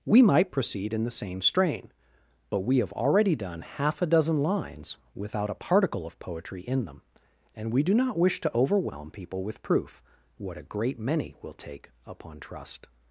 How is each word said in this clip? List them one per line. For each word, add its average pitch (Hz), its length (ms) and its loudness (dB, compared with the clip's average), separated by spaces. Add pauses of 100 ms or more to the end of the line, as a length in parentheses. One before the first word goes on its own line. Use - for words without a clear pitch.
We 208 160 8
might 180 300 6
proceed 107 420 0
in 110 100 0
the 117 80 0
same 95 300 -2
strain, 160 500 0 (580)
but 101 120 0
we 127 180 2
have 101 140 0
already 170 420 2
done 90 260 -6
half - 400 -2
a 180 40 2
dozen 156 360 4
lines 98 560 -4 (160)
without 104 360 -4
a 101 60 -4
particle 180 540 2
of - 120 -14
poetry 90 420 -8
in 127 240 -2
them; 71 200 -10 (520)
and 110 180 -4
we 135 100 2
do 185 120 2
not 247 240 0
wish 180 220 2
to - 140 -2
overwhelm 117 560 0
people 95 320 -6
with 104 200 -8
proof: 104 400 -2 (340)
what 90 220 -8
a 73 40 -12
great 110 360 -4
many 110 420 -2
will 78 140 -12
take - 360 -14 (140)
upon 80 360 -14
trust. - 480 -8 (220)